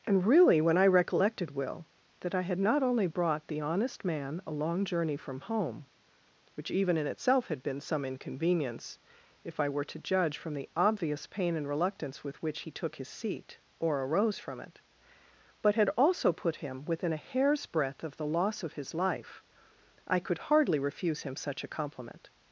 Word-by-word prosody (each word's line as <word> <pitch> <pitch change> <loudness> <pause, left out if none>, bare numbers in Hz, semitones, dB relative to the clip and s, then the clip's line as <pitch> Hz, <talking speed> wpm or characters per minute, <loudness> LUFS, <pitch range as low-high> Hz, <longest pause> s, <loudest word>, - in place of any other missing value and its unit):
And 195 -3 +4
really, 260 - +8
when 165 +1 +4
I 190 +1 +7
recollected, 185 -2 +3
Will, 140 +4 -5 0.4
that 180 - -4
I 185 - +2
had 180 0 -2
not 225 +9 +4
only 245 -7 +3
brought 160 -2 -1
the 155 -1 -4
honest 185 - -1
man 155 -2 -3
a - - -5
long 160 +5 -1
journey 170 -5 0
from 135 -1 -8
home, 160 - -3 0.7
which - - -7
even 185 -3 +2
in 155 - 0
itself 255 - +2
had 145 -6 -5
been 135 - -3
some 145 -1 -2
inconvenience 130 +1 -2 0.4
(if - - -11
I 145 -1 +2
were 145 0 -1
to 155 - -10
judge 175 -4 +1
from 155 -3 -7
the 140 - -7
obvious 175 -5 +1
pain 175 -4 -1
and 150 -3 -3
reluctance 155 -1 -2
with 140 -1 -8
which 155 -1 -3
he 160 - -9
took 155 -1 -5
his 135 0 -9
seat, 215 -3 -7 0.2
or 150 -5 0
arose 200 +10 +2
from - - -9
it), - - -15 0.8
but 210 0 +4
had 210 -3 +4
also 300 - +5
put 165 -1 -2
him 135 -1 -8
within 165 0 -1
a 155 -1 -5
hair's 280 +3 +2
breadth 140 -2 -2
of 150 -4 -7
the 155 - -3
loss 180 +8 0
of 165 - -6
his 145 0 -8
life, 185 +3 -2 0.6
I - - +2
could - - -2
hardly 300 - +4
refuse 150 +3 -2
him 135 -2 -6
such 140 -2 -5
a - - -7
compliment. 140 -6 -8
165 Hz, 190 wpm, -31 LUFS, 145-195 Hz, 0.8 s, really